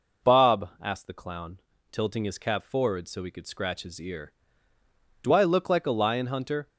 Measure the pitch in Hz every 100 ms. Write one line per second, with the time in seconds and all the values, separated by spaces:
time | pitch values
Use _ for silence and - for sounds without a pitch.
0 | _ _ - 127 131 107 92 _ 101 98
1 | - 92 90 87 85 92 _ _ _ -
2 | 107 113 104 - - 101 _ 135 123 92
3 | 87 - 92 87 87 - 95 90 92 85
4 | 90 85 76 _ _ _ _ _ _ _
5 | _ _ 123 175 185 180 180 175 147 110
6 | 107 120 123 135 127 147 143